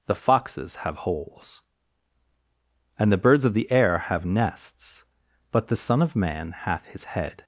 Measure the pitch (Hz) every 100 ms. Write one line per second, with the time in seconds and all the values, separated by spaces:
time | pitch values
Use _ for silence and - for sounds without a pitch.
0 | - 101 - 131 - - 80 - - -
1 | - 78 69 - - - _ _ _ _
2 | _ _ _ _ _ _ _ _ _ -
3 | 107 95 123 143 131 104 - 127 104 87
4 | - 90 92 101 110 - - _ - -
5 | _ _ _ _ _ 120 - 113 - 123
6 | 165 117 87 76 82 87 - 82 - -
7 | - 101 76 -